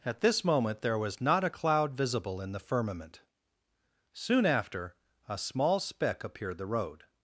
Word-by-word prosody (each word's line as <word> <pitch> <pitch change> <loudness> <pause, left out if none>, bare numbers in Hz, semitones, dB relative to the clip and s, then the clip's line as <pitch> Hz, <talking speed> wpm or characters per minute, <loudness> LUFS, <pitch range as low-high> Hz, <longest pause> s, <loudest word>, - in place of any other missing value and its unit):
At - - -5
this 225 0 +5
moment 125 -11 +2
there 115 -2 +1
was 105 -1 -4
not 165 +8 +4
a 185 - +3
cloud 155 -3 +2
visible 120 -8 -2
in 95 0 -7
the 100 - -6
firmament. 95 -7 -4 0.9
Soon 250 +1 +3
after 95 - 0 0.3
a - - -5
small - - +1
speck - - -2
appeared 90 -2 -7
the 95 - -7
road. 115 +1 -4
115 Hz, 165 wpm, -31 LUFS, 95-150 Hz, 0.9 s, this